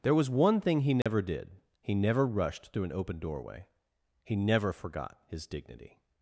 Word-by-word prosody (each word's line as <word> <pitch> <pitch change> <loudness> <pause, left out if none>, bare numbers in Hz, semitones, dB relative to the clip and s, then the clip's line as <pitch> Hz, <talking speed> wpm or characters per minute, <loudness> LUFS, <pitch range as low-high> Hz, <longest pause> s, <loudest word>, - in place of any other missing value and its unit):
There 145 +5 +5
was 155 -4 +3
one 195 - +5
thing 170 -6 +2
he 140 0 +3
never 110 -4 +2
did, 90 -2 -6 0.3
he 105 - -3
never 110 +7 +3
rushed 105 -8 -3
through 95 - -2
an 85 - -8
open 95 -2 -5
doorway. 80 -3 -9 0.6
He 110 - -3
never 105 0 +3
forgot - - -10
his 80 -1 -10
dignity. 65 -6 -13
105 Hz, 185 wpm, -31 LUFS, 90-135 Hz, 0.6 s, There